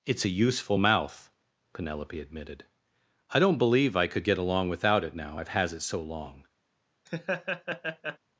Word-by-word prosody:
"It's - - 0
a 105 - +1
useful 105 +1 +1
mouth," 105 +3 +2 0.4
Penelope 75 +1 -8
admitted; 75 0 -13 0.7
"I - - +4
don't 185 -3 +5
believe 125 -2 +4
I 90 -1 +4
could - - -5
get 100 -2 +3
along 90 0 0
without 105 +4 +3
it 80 +1 -7
now, 80 -1 -10
I've 80 - -9
has 90 -3 0
it 80 -1 -10
so 80 - -3
long." 75 -3 -12
90 Hz, 150 wpm, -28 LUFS, 80-105 Hz, 0.7 s, don't